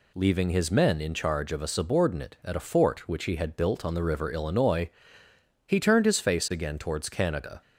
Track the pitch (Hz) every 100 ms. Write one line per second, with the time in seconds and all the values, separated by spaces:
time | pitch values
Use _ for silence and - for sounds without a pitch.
0 | _ 92 95 90 90 90 80 107 165 80
1 | 78 80 82 76 73 76 73 - 80 156
2 | 170 85 65 - - - - - 110 -
3 | - 80 - 82 78 76 85 - 87 85
4 | 82 73 64 78 78 98 131 85 85 _
5 | - - - _ _ _ _ 196 - 226
6 | 214 208 - 85 - 87 78 76 - 78
7 | - - 90 73 - - _